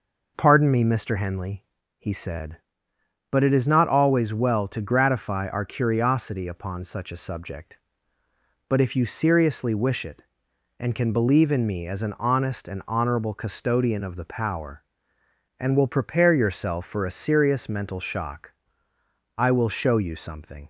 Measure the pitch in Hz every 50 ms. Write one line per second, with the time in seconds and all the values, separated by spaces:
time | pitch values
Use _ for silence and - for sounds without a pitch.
0 | _ _ _ _ _ _ _ - - 151 143 151 151 143 131 123 117 113 113 107
1 | - - 113 95 107 98 95 95 92 95 98 92 _ _ _ _ _ _ _ _
2 | _ 107 98 - - 95 82 82 78 78 80 - _ _ _ _ _ _ _ _
3 | _ _ _ _ _ _ - 135 135 139 139 135 120 143 156 160 170 - 131 143
4 | 143 139 135 127 117 104 110 107 123 123 120 107 101 98 - 113 104 98 120 127
5 | 131 135 131 120 - - 98 95 98 - - 104 104 - - - 127 117 113 110
6 | 117 123 131 120 - - 107 95 90 87 85 _ - 98 90 90 90 - - 98
7 | 90 - 90 82 - - 87 85 90 - - 73 78 _ - _ _ _ _ _
8 | _ _ _ _ _ _ _ _ _ _ _ _ _ _ 131 131 131 120 - 131
9 | 123 113 - - - 160 165 170 165 151 - - - 120 110 101 113 131 127 -
10 | - 82 73 - _ _ _ _ _ _ _ _ _ _ _ _ 117 120 113 -
11 | 123 113 101 117 117 123 143 156 160 143 147 127 117 107 95 87 85 82 98 98
12 | 113 107 - - 110 120 127 131 135 131 131 - - - 98 95 - - 110 117
13 | 120 120 120 117 110 110 101 - - 104 - - _ 120 120 127 127 120 110 101
14 | 101 92 87 87 82 - - - 113 104 92 82 78 71 71 - _ _ _ _
15 | _ _ _ _ _ _ _ _ _ _ _ _ 123 131 135 139 139 123 - 143
16 | 120 - - 165 175 175 170 139 110 101 - - - 98 85 87 - - - 107
17 | 98 90 - - - - 151 151 147 139 139 131 - - 107 101 101 - 98 90
18 | - - - 98 82 71 71 76 - - _ _ _ _ _ _ _ _ _ _
19 | _ _ _ _ _ _ _ - 120 127 127 123 117 110 - - - 135 117 110
20 | 101 85 80 - - - 80 76 - - 71 73 73